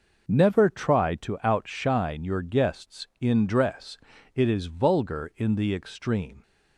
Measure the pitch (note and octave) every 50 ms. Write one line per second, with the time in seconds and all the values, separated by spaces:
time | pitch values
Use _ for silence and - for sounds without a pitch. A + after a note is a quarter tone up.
0 | _ _ _ _ _ - - C3+ F3+ G#3 G3+ A3 G#3+ F3+ _ - - - D3 B2
1 | F2+ E2 F2 - - - G2+ - - A2+ A2 G2+ - - - - - C3+ C3 A#2+
2 | F#2+ D#2 D2+ D2+ E2+ F#2 F#2+ F#2+ F2+ E2+ G#2 C3+ C3 F#2+ - - - _ - -
3 | - _ _ _ B2+ A#2+ A#2+ A2+ G#2+ F#2 A2 B2 C3 G#2+ - - - - - _
4 | - - - - - _ _ C3 B2+ A#2 A2 G2+ F2 E2+ E2 E2+ A#2+ D3+ F#3+ E3
5 | A2+ F2+ E2 D2+ D2+ - _ - A2 A2 G#2+ G2+ G#2 G#2 G2 F2+ - - - -
6 | - B2+ A#2 G2+ E2+ C2+ C#2 C#2+ _ _ _ _ _ _ _